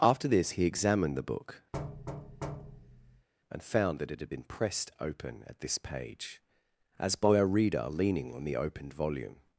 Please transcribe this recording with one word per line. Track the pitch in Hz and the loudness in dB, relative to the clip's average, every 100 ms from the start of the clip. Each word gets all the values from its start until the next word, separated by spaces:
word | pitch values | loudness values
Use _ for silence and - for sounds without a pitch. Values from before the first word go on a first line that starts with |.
After | 110 135 147 | 6 4 4
this | 104 82 | 4 4
he | - | 2
examined | 87 - 104 104 80 | 2 4 2 4 2
the | 67 | -2
book, | - 57 - - _ - - - - - - - - - - - - - - - _ _ _ | -4 -6 -8 -18 _ -8 -8 -8 -10 -10 -12 -10 -8 -8 -12 -18 -20 -20 -20 -20 _ _ _
and | - | -14
found | - 113 95 73 | 0 2 2 0
that | 71 | -6
it | 73 | -8
had | 76 | -8
been | 67 | -10
pressed | - - 110 - - _ | -10 -4 -4 -2 -8 _
open | 78 73 64 57 - | -8 -6 -10 -12 -16
at | - | -12
this | 73 - | -8 -8
page, | - 65 58 - - - _ _ _ _ _ _ | -6 -8 -10 -12 -14 -14 _ _ _ _ _ _
as | 95 | -2
by | - 104 104 | 4 6 8
a | 98 | 6
reader | 101 104 78 58 | 4 4 2 -2
leaning | 78 98 87 64 | 2 2 2 -2
on | 62 | -6
the | 73 62 | -4 -2
opened | 76 - 69 | -4 -6 -12
volume. | 69 78 71 50 - _ | -4 -2 -2 -8 -14 _